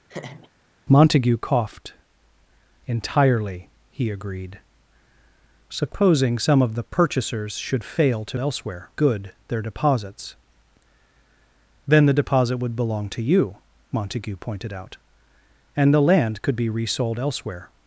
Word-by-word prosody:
Montague 135 -4 +7
coughed. 120 -3 -3 0.9
"Entirely," 115 - 0 0.2
he 125 -7 -3
agreed. 95 -1 -10 1.1
"Supposing 140 -12 +1
some 135 +4 +4
of 115 -3 -1
the 120 - -4
purchasers 125 -10 -1
should 130 -5 -3
fail 125 -8 0
to 125 +4 -7
elsewhere 120 -10 -6
good 105 -10 0 0.2
their 115 -2 -3
deposits?" 110 -1 -3 1.5
"Then 150 0 +7
the 140 - +4
deposit 130 -3 +2
would 120 -2 -4
belong 110 -4 -3
to - - -7
you," 115 - +1 0.3
Montague 105 -1 -5
pointed 105 +1 -9
out, 95 -1 -13 0.8
"and 140 0 +5
the 150 - +5
land 145 - +3
could 135 -4 -2
be 115 -2 -1
resold 115 +1 -2
elsewhere." 110 -9 -6
120 Hz, 115 wpm, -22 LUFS, 105-140 Hz, 1.5 s, Montague